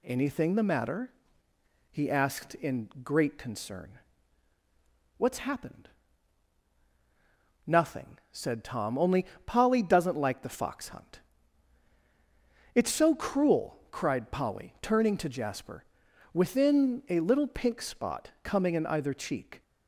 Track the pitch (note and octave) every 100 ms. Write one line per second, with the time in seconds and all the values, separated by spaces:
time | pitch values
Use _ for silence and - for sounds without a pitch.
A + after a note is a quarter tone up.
0 | - B2 C#3 - D#3+ G3+ G#3 D3 A#2 F3
1 | B3+ _ _ _ _ _ _ _ _ -
2 | D3 C#3+ C#3 - - - D3+ B2+ G#2+ C3+
3 | B2 D3 D3 - B2 G#2 - F#2+ E2 G#2+
4 | _ _ _ _ _ _ _ _ _ _
5 | _ _ B3+ - C4 C#4+ - - - _
6 | _ _ _ _ _ _ _ _ _ _
7 | _ _ _ _ _ _ - E3+ D#3+ -
8 | - - _ - - A#2 - B2+ G#2+ B2+
9 | F3+ F#3 F#3 - - A#3+ B3+ B3+ F3+ F3+
10 | F3 D3+ C#3 B2+ C3 - G2+ - - -
11 | - - _ _ _ _ _ _ _ _
12 | _ _ _ _ _ _ - A#3+ A#3+ -
13 | D#4 D#4+ - C4+ D4 C#3+ G#2 - _ -
14 | D#3+ C3 A2 C#3+ B2 - - - - A3
15 | A3 G3+ D3+ B2+ G#2 F#2+ - E2 _ _
16 | _ _ - E3 F3+ C4 C#4+ C#4+ C4+ A#3+
17 | - E3+ E3 C4+ C#4+ - B3 A#3 - -
18 | F#2+ C2+ - _ - G3+ F3+ E3 D#3+ D#3
19 | C#3 C3+ - A#2+ - - _ _